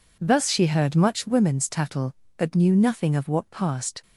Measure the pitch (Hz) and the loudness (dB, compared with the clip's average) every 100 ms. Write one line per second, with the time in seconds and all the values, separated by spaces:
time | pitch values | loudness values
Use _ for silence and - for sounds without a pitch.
0 | _ _ 170 277 - - 165 156 147 160 | _ _ 0 0 0 0 2 2 2 4
1 | 202 - 214 247 190 135 - - 147 143 | 2 0 -2 0 2 0 -4 -4 -4 -4
2 | 131 - - - 165 175 180 190 233 233 | -6 -8 -20 -6 -2 2 4 4 2 0
3 | 160 147 139 156 - - 180 131 - - | -2 -2 -2 -4 -6 -6 -4 -4 -8 -12
4 | _ | _